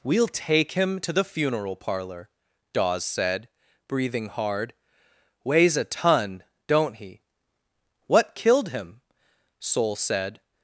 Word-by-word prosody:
"We'll 235 +1 +3
take 155 -6 +1
him 190 0 0
to 175 - -3
the 195 +3 +2
funeral 125 - -3
parlor," 95 -1 -7 0.4
Dawes 90 -1 0
said, 95 +5 -2 0.4
breathing 130 -4 -2
hard. 105 0 -4 0.7
"Weighs 160 +5 +5
a - - +1
ton, 100 - +1 0.2
don't 150 0 +3
he?" 95 -4 -17 0.8
"What - - +5
killed 250 +5 +4
him?" 115 -1 -9 0.6
Sol 105 -2 0
said. 100 0 -2
120 Hz, 120 wpm, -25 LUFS, 95-160 Hz, 0.8 s, Weighs